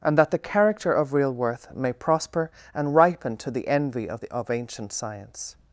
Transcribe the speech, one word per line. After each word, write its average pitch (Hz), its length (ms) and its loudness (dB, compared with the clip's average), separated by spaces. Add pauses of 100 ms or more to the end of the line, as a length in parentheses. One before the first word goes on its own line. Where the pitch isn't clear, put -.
And 151 140 4
that 156 140 4
the 175 80 0
character 208 520 0
of 139 220 0
real 139 180 2
worth 120 440 -4
may 127 180 -2
prosper 160 560 -2 (240)
and 147 220 -2
ripen 160 420 4
to - 140 -8
the 120 160 -6
envy 127 420 -2
of 95 140 -8
the - 100 -12
of 120 180 -6
ancient 117 440 -6
science. 104 640 -10 (160)